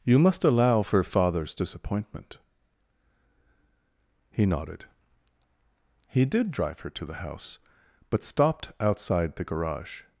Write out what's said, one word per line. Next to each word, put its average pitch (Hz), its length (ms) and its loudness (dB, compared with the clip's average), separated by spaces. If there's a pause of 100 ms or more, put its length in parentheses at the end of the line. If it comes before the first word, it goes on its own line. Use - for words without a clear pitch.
You 123 140 6
must 175 260 4
allow 120 380 4
for 101 220 2
father's 85 500 0
disappointment." - 840 -8 (1900)
He 107 140 2
nodded. 80 400 -4 (1200)
He 127 180 2
did 214 260 -2
drive 78 300 -4
her 76 80 -10
to - 160 -10
the 76 100 -12
house, - 440 -12 (500)
but - 140 -2
stopped - 560 0
outside 92 560 0
the - 80 -8
garage. 80 600 -6 (160)